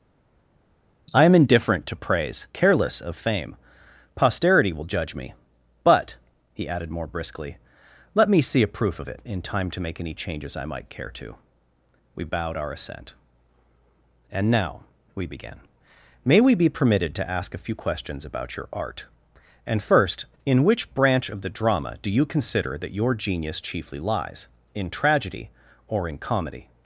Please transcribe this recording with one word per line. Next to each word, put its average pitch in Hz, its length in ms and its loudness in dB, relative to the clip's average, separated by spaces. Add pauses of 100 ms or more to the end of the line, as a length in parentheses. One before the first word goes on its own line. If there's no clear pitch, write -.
(1120)
I 131 120 6
am 175 100 8
indifferent 117 540 6
to - 80 -6
praise, 78 580 -2
careless 156 480 2
of 85 140 -8
fame. 95 400 -4 (600)
Posterity 139 560 4
will 76 120 -8
judge 85 320 -4
me. 65 180 -10 (500)
But," - 340 4 (360)
he 82 160 -6
added 85 220 -6
more 82 160 -6
briskly, 78 500 -8 (560)
"let 208 160 4
me 190 120 6
see 131 200 2
a 104 60 4
proof 98 320 -4
of 69 100 -10
it - 160 -12
in 98 180 -8
time 92 300 -4
to 95 100 -8
make 82 200 -6
any 82 120 -6
changes 76 440 -8
I 69 80 -6
might 69 240 -10
care 60 220 -12
to." 57 260 -14 (800)
We 85 80 -6
bowed 82 320 -4
our 73 160 -6
assent. - 400 -8 (1200)
"And 98 180 2
now," 101 300 0 (340)
we 92 120 -4
began, 58 340 -14 (640)
"may 160 160 8
we 254 140 6
be 170 140 4
permitted 98 460 2
to 95 160 -4
ask 90 240 -4
a - 80 -12
few 110 120 -6
questions 76 500 -6
about 64 320 -8
your - 160 -10
art? 76 320 -8 (600)
And 110 160 0
first, 113 440 2 (200)
in 131 200 4
which 233 280 0
branch 131 360 2
of 104 120 -8
the 95 80 -6
drama 85 520 -2
do 104 100 -4
you 127 140 2
consider 107 540 -2
that 82 160 -8
your 120 200 0
genius 85 460 -4
chiefly 73 400 -10
lies, 90 480 -4 (260)
in 95 140 -4
tragedy 143 640 -2 (360)
or 95 220 -2
in 73 80 -8
comedy?" 87 500 -4 (180)